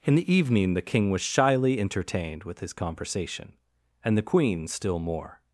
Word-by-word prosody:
In 145 - +4
the 175 +3 +2
evening 120 - +4
the 90 - -1
king 105 -1 +1
was 95 -1 -1
shyly 130 +2 +3
entertained 90 -5 -4
with - - -12
his - - -9
conversation, 85 -2 -6 0.5
and 110 - +1
the 105 - +3
queen 110 - +1
still 90 +1 -3
more. 80 -1 -7
100 Hz, 175 wpm, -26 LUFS, 90-130 Hz, 0.5 s, In